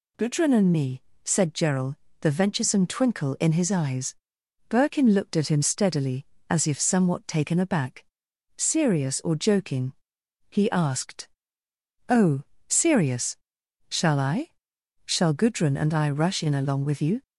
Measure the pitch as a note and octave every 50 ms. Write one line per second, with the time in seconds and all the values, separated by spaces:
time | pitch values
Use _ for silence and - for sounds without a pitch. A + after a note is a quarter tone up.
0 | _ _ _ - G#3+ B3 - - E4 D4 B3+ A3 G3 F3+ E3+ D#3+ C#3+ C3 B2+ -
1 | _ - - - _ - - - F#3+ D#3+ _ - E3+ D#3 C#3 C3 C3 C3+ C#3+ _
2 | _ - - _ - D#3+ C#3+ D#3+ F#3+ G3+ - - A#3 - - G3+ F#3 - - -
3 | C4 B3+ G#3+ - D3 C3+ C3+ - E3 E3 D#3 F3 F3+ E3+ G#3 F3+ D#3 C#3 B2+ B2+
4 | C3 - - _ _ _ _ _ _ _ _ _ _ _ - A#3 C#4 D4+ - D#4
5 | C4+ A3+ G3 G3 - _ - E3 C#3+ - D#3 D3 D3 - - - G#3 F#3 D3+ D3
6 | C3+ C3+ B2+ C3 - _ - - _ _ - D#3 - D#3 C#3 - - - - F#3
7 | F#3 F3+ F3 - _ - - D#3 D3 - E3 F3 F#3 F#3 G3+ D#3+ C3 B2+ _ -
8 | _ _ _ _ _ _ _ _ _ _ _ - - - - D#4+ D#4 B3+ F#3 D3+
9 | C3+ C3 C3+ - - E3+ D#3+ D3+ - A3 G#3 G3 - - C#3 C3 B2+ C3 - _
10 | _ _ _ _ _ _ _ _ _ _ - G#3 G3+ A3 - F#3 E3 C#3 C3 -
11 | - - - - - _ _ _ _ _ _ _ _ _ _ _ _ _ _ _
12 | _ - B3+ A#3+ G#3 E3 C#3 C3+ - _ - - _ _ - - - E4+ D#4 A#3
13 | D#3+ C3 B2 A#2+ - - - _ _ _ _ _ _ _ _ _ _ _ - -
14 | - E3 D3 C#3 C3+ C3+ D#3 A#3 E4 _ _ _ _ _ _ _ _ _ _ _
15 | _ - - - F#3 D#3+ D3 - - A#3+ - - F3 C#3+ C#3 D3+ D#3+ D#3 E3 D#3
16 | D3+ D3 C#3 C#3+ D#3 F3+ G3 - E3+ D3+ C#3+ C#3 C3+ C#3 C#3 C#3 C#3 D3 D3 -
17 | D#3 D3 G#3 C4 _ _ _